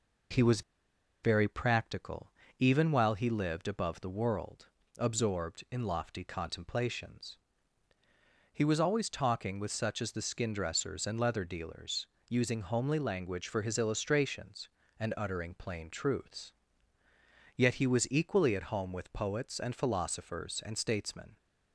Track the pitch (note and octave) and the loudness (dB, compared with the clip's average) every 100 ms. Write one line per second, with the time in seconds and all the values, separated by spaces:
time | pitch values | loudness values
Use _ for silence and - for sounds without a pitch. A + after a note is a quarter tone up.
0 | _ _ _ - A#2 A2+ - _ _ _ | _ _ _ 6 6 6 0 _ _ _
1 | _ _ A#2 G#2+ G#2 - B2 A2+ - G2 | _ _ 2 4 4 2 4 4 2 -10
2 | - D#2 - _ - _ B2+ C3 D#3+ C#3 | -8 -10 -10 _ -20 _ 4 6 4 4
3 | A2 G2+ A#2 A2 F#2 E2 - G2+ F2+ E2 | 4 2 0 2 0 -2 -4 -2 -2 -2
4 | F#2 G2 A#2+ G2 D#2 - - _ _ - | -6 -2 0 0 -4 -14 -20 _ _ -2
5 | A#2+ A2 A2 F2+ E2+ - - B2 A2 E2 | -2 2 2 2 -4 -8 -8 -4 -2 -2
6 | - - F2+ - E2+ - F2 A#2+ A#2+ - | -4 -10 -8 -6 -6 -6 -4 -2 -2 -4
7 | - - - - _ _ _ _ _ _ | -10 -16 -16 -18 _ _ _ _ _ _
8 | _ _ _ _ _ - D3 D#3 E3 A3+ | _ _ _ _ _ 0 4 4 4 2
9 | G3+ - B2+ A#2 F#2+ G2 G#2 - A2 - | -2 0 0 2 -2 -4 -4 -2 -2 -2
10 | A2+ A2 - - A#2 G#2 E2+ D#2+ - F2 | -4 -4 -6 -2 -2 0 0 0 -2 -6
11 | G2+ A2+ A#2+ A2+ F2 F2 E2 - - - | -4 0 0 0 -4 -6 -8 -10 -6 -6
12 | - _ _ A#2+ A#2 A2+ F#2+ A#2 C#3 D#3 | -8 _ _ 0 0 -2 -2 0 0 0
13 | C3 F#2+ F2+ F2+ - A2+ G#2 A2+ A2 A2 | -2 -4 -4 -6 -2 -2 0 0 0 0
14 | - D3 C#3 - - - - _ _ _ | 2 2 2 -4 -12 -16 -16 _ _ _
15 | A2 - G2+ F#2 E2+ F2 - E2+ E2 - | -4 -2 -2 -2 -4 -8 -8 -8 -10 -4
16 | C#3+ A2+ - - - _ _ _ _ _ | -2 -2 -6 -16 -16 _ _ _ _ _
17 | _ _ _ - - - B2 - C3 B2 | _ _ _ -20 -16 2 2 4 2 4
18 | - C#3 - G3+ D3 F#2+ - G#2 F#2+ F2+ | 4 0 2 4 4 2 -2 -4 -4 -6
19 | - - G#2 G#2 - - A#2+ - C#3 F#2+ | -8 -4 -2 -2 -6 -6 -6 -2 0 0
20 | E2+ - - E2+ F2 - - G#2+ - G#2+ | -2 -6 -8 -8 -6 -8 -8 -4 -2 -2
21 | - - D#2+ - _ _ _ | -2 -12 -16 -20 _ _ _